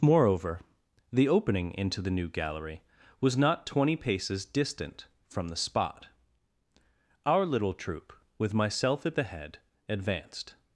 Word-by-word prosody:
Moreover, 95 - +5 0.5
the 130 +3 +6
opening 95 - +2
into 95 0 -2
the 95 - -3
new 90 -2 -1
gallery 80 -1 -6 0.4
was 130 -1 +3
not 145 +5 +4
twenty 145 +1 +3
paces 95 - -2
distant 140 +8 -3 0.2
from 85 - -5
the 85 - -9
spot. 85 - -1 1.2
Our 195 - +5
little 110 - 0
troop, - - -8 0.3
with 110 -1 0
myself 110 +6 +1
at 165 - 0
the 145 -9 0
head, 75 -5 -12 0.3
advanced. 100 -5 -4
100 Hz, 135 wpm, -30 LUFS, 90-140 Hz, 1.2 s, the